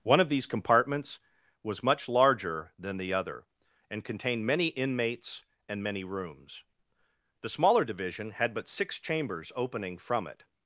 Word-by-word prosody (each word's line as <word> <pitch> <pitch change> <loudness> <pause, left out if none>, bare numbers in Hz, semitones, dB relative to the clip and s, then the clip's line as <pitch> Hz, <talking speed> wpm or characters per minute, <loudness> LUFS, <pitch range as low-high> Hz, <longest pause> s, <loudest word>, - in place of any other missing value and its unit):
One - - +7
of 185 -4 +5
these 140 -3 0
compartments 120 +6 +2 0.4
was 105 -1 -5
much 140 +1 +3
larger 110 - +4
than 95 +1 -7
the 95 0 -3
other, 95 0 -3 0.5
and 105 0 -7
contained 120 0 -2
many 165 +8 +3
inmates 125 -5 -2 0.3
and 105 -1 -5
many 100 -2 -3
rooms: 95 -6 -9 0.8
the - - -6
smaller - - +5
division 100 +4 -6
had 115 +2 0
but - - -6
six 200 - -3
chambers 160 -4 -3
opening 105 -8 -4
from - - -2
it. - - -16
115 Hz, 150 wpm, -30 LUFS, 95-130 Hz, 0.8 s, One